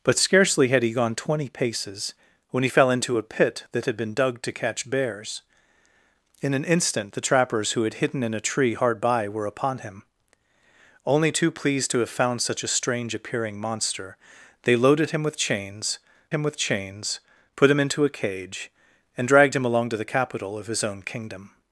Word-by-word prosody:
But -, -, +3 dB
scarcely 190 Hz, -8 st, +6 dB
had 130 Hz, -1 st, +4 dB
he 115 Hz, -1 st, +1 dB
gone 115 Hz, -2 st, 0 dB
twenty 150 Hz, -1 st, -3 dB
paces 110 Hz, -4 st, -4 dB, 0.4 s
when 130 Hz, 0 st, -1 dB
he 130 Hz, -, +3 dB
fell 135 Hz, 0 st, +6 dB
into 125 Hz, -1 st, 0 dB
a 110 Hz, -, -1 dB
pit -, -, 0 dB
that 120 Hz, -, -3 dB
had -, -, -1 dB
been 110 Hz, -2 st, -6 dB
dug 130 Hz, -1 st, 0 dB
to -, -, -5 dB
catch -, -, -4 dB
bears. 125 Hz, -6 st, -4 dB, 1.0 s
In 140 Hz, -, -1 dB
an 135 Hz, +3 st, -1 dB
instant 165 Hz, -, +1 dB
the -, -, -7 dB
trappers 125 Hz, -6 st, +2 dB
who 120 Hz, -, 0 dB
had 110 Hz, 0 st, -2 dB
hidden 145 Hz, -2 st, -2 dB
in 115 Hz, -1 st, -3 dB
a 110 Hz, -, -5 dB
tree 125 Hz, +1 st, +1 dB
hard 115 Hz, 0 st, 0 dB
by, 120 Hz, -4 st, +1 dB
were 105 Hz, 0 st, -5 dB
upon 130 Hz, +5 st, -4 dB
him. 105 Hz, -2 st, -14 dB, 1.0 s
Only 150 Hz, +4 st, +3 dB
too 165 Hz, +2 st, +2 dB
pleased 140 Hz, -4 st, -1 dB
to 125 Hz, -, +2 dB
have 115 Hz, -, -1 dB
found 125 Hz, -2 st, 0 dB
such -, -, -1 dB
a -, -, -1 dB
strange 120 Hz, -3 st, 0 dB
appearing 110 Hz, -2 st, -6 dB
monster, 110 Hz, 0 st, -4 dB, 0.5 s
they 120 Hz, -, +5 dB
loaded 145 Hz, +5 st, +4 dB
him 160 Hz, -1 st, -2 dB
with 150 Hz, 0 st, -3 dB
chains 100 Hz, -4 st, -2 dB, 0.3 s
him 155 Hz, -1 st, -2 dB
with 150 Hz, 0 st, -3 dB
chains, 100 Hz, -2 st, -2 dB, 0.4 s
put 140 Hz, 0 st, +7 dB
him 145 Hz, 0 st, +4 dB
into 140 Hz, +1 st, +1 dB
a 140 Hz, -, +2 dB
cage, 95 Hz, 0 st, -7 dB, 0.5 s
and 125 Hz, -1 st, -3 dB
dragged 140 Hz, 0 st, +8 dB
him 135 Hz, -3 st, 0 dB
along 120 Hz, 0 st, +1 dB
to 110 Hz, -, -2 dB
the 110 Hz, -, -5 dB
capital 115 Hz, -5 st, -3 dB
of 105 Hz, -, -12 dB
his 110 Hz, -2 st, -1 dB
own 100 Hz, -3 st, -5 dB
kingdom. 100 Hz, -4 st, -10 dB
120 Hz, 195 wpm, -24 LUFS, 110-140 Hz, 1.0 s, dragged